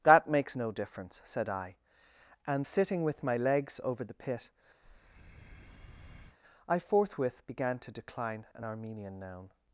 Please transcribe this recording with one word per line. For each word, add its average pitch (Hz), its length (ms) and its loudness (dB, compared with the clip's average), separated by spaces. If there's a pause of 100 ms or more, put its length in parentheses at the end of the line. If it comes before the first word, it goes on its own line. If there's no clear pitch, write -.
"That 156 240 10
makes 143 300 2
no 117 160 -2
difference," 101 540 -8
said 110 240 -2
I; 92 260 -6 (720)
and, 139 200 0
sitting 190 400 0
with 151 200 -2
my 127 120 2
legs 135 480 0
over 123 220 -2
the 104 80 -14
pit, - 380 -8 (2250)
I 175 140 0
forthwith 190 680 0
began 127 340 -4
to - 120 -12
decline 113 600 -8
an 113 120 -10
Armenian 110 540 -10
noun. 95 340 -14 (220)